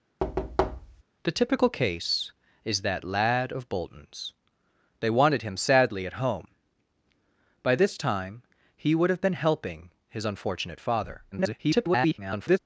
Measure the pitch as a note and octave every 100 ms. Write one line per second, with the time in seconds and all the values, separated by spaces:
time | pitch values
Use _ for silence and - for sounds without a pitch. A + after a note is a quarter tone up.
0 | _ _ - - - - - - - -
1 | _ _ - - A#3+ C4 B3 - A#2 E2+
2 | - - - _ _ _ A2 G2 G2 F2+
3 | D2 G2 A2 B2 B2+ C3+ A#2+ F#2+ D#2+ D2+
4 | - - - _ _ _ _ _ _ _
5 | A2+ A#2 D3 C3+ G#2 F#2 - C3 B2+ F#2+
6 | F#2 F#2+ B2+ F#2+ - _ _ _ _ _
7 | _ _ _ _ _ _ B2+ B2+ G3 -
8 | C#3+ G2 F#2 A2+ _ _ _ _ D3 D#3+
9 | F3 F3+ G3 F3 D#3 D#3 F#2+ E2 F2 _
10 | _ A2+ G#2+ G2+ G#2 F2+ F#2 D#2 - A#2
11 | F#2 - - G2 - A2+ D3 D#3+ E3 F3
12 | D#3 - G2 G2+ - F#3+